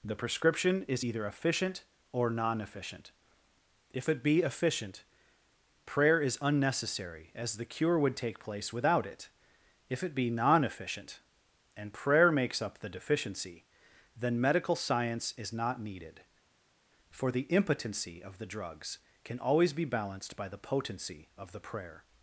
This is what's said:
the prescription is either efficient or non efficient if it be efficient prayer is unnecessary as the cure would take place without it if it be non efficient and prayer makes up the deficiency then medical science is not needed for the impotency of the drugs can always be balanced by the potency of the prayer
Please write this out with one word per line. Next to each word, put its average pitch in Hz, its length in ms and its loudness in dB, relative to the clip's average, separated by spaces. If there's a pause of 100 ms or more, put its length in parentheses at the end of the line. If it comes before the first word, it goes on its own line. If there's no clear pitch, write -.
the 104 120 -4
prescription 180 720 2
is 131 180 -2
either 110 240 -2
efficient 170 560 -2 (300)
or 120 180 2
non 113 300 0
efficient - 500 -12 (800)
if - 180 -2
it 139 140 0
be 151 200 4
efficient 139 600 -2 (840)
prayer 151 360 6
is 135 200 0
unnecessary 127 960 0
as 117 220 -4
the 113 80 -6
cure 165 340 0
would 135 160 4
take 117 240 -4
place 104 340 -6
without 120 360 2
it - 220 -14 (600)
if 127 140 -4
it 160 100 -6
be 127 160 0
non 131 340 6
efficient - 560 -6 (560)
and 104 160 -10
prayer 156 380 6
makes 131 320 0
up 104 160 -6
the 104 120 -8
deficiency 92 760 -4 (500)
then 120 240 0
medical 151 360 4
science 117 600 0
is 110 160 -8
not 120 280 -2
needed 92 420 -10 (880)
for 127 200 -2
the 127 200 0
impotency 127 720 0
of 95 160 -14
the 107 80 -8
drugs 87 500 -10 (280)
can 123 140 -8
always 151 360 4
be 165 100 -2
balanced 104 500 -4
by 101 140 -6
the 101 80 -10
potency 92 800 -4
of 98 160 -12
the 107 80 -10
prayer 87 440 -10 (180)